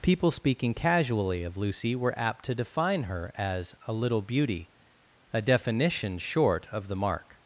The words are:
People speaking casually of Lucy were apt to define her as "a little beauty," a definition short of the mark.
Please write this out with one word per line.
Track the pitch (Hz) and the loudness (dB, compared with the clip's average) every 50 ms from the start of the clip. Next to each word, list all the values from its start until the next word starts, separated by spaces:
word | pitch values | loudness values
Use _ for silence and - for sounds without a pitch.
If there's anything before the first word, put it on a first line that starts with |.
People | - 175 180 180 - 170 | 4 4 2 4 4 0
speaking | 143 - - 143 127 - 131 117 117 | 0 2 0 0 0 2 0 -2 -2
casually | - - 170 175 175 151 120 117 107 98 92 90 87 85 | 0 2 2 4 4 2 2 0 0 2 0 0 -2 -4
of | 85 90 | -4 -4
Lucy | 98 104 101 95 - - 117 123 | -2 -2 -2 -2 -2 -2 -2 -2
were | 127 123 123 - | 0 0 -2 0
apt | - 117 113 113 - - | 0 -2 -2 -2 -2 -4
to | - 123 | -4 -4
define | 113 120 - - 160 165 185 202 175 127 | -4 -4 -4 -2 -2 0 0 0 -2 -2
her | 90 95 87 85 - - | -4 -4 -4 -6 -6 -4
as | - 101 98 92 92 90 - - _ - | -4 -2 -2 -2 -2 -4 -6 -12 _ -8
"a | - 110 | -6 -4
little | 110 120 123 117 110 98 | -2 0 0 0 0 0
beauty," | 101 120 139 147 123 95 85 85 _ _ _ _ _ _ _ _ _ _ _ _ _ | 0 0 0 0 0 -2 -6 -6 _ _ _ _ _ _ _ _ _ _ _ _ _
a | - 113 104 | -4 -2 4
definition | 117 127 123 - 123 113 113 143 175 - - - 101 90 | 4 4 4 4 0 0 2 2 2 0 -2 -4 -4 -4
short | 87 - - - 160 151 107 87 80 - - | -4 -6 -2 2 4 4 4 4 2 -2 -6
of | - 107 98 | -8 -8 -6
the | 98 98 | -4 -4
mark. | 95 101 101 85 - - - - _ _ | -2 0 0 0 -2 -6 -16 -20 _ _